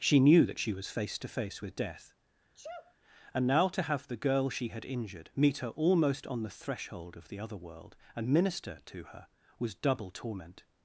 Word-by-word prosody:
She 145 - +7
knew 150 +6 +9
that - - -8
she 110 - -1
was 95 +1 -7
face 105 -3 -4
to - - -8
face - - -6
with - - -9
death, - - -7 1.2
and 125 -1 +2
now 160 +8 +5
to 190 - -1
have 145 -3 -2
the 125 - -6
girl 135 +2 +2
she 125 -2 -3
had 115 -1 -9
injured 105 -10 -7
meet 140 0 +4
her 120 - -4
almost 155 -2 +3
on 120 -4 -3
the 105 - -9
threshold 85 0 -8
of 85 0 -17
the 100 - -9
other 110 0 -7
world, 85 -2 -15 0.2
and 115 0 -4
minister 175 +7 +1
to - - -11
her, - - -17 0.3
was 115 -4 -3
double 130 -9 -1
torment. 95 -6 -9
125 Hz, 200 wpm, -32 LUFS, 105-140 Hz, 1.2 s, knew